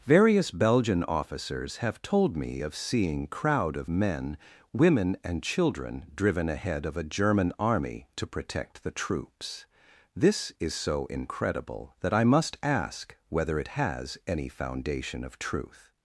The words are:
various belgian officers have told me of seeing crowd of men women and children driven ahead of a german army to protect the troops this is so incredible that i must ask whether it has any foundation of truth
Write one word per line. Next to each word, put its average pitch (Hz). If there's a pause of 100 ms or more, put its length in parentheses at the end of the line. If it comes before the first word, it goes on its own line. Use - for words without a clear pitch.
various 202
belgian 110
officers 71
have 113
told 196
me 65
of 76
seeing 78
crowd 113
of 71
men 80 (360)
women 113
and 85
children 69
driven 85
ahead 76
of 80
a 85
german 98
army 78 (100)
to -
protect -
the -
troops - (500)
this 160
is 80
so 73
incredible 65
that 90
i 110
must 139
ask 131 (140)
whether 78
it 69
has 67
any 73
foundation 65
of 65
truth - (140)